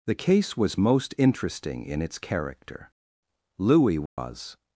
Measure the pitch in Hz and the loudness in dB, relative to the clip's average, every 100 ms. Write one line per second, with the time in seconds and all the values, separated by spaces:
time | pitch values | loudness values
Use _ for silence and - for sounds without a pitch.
0 | - - - 196 196 - 98 - 104 131 | -4 -2 4 2 2 0 0 4 4 4
1 | - - 135 - 87 - 76 62 58 73 | 0 2 4 4 -6 -6 -8 -8 -6 -4
2 | 80 - - 92 71 67 - - - _ | -4 -8 -6 -4 -4 -10 -18 -18 -18 _
3 | _ _ _ _ _ - 98 160 123 78 | _ _ _ _ _ -4 4 4 4 2
4 | 73 - 62 60 - - _ | -4 -8 -10 -12 -18 -20 _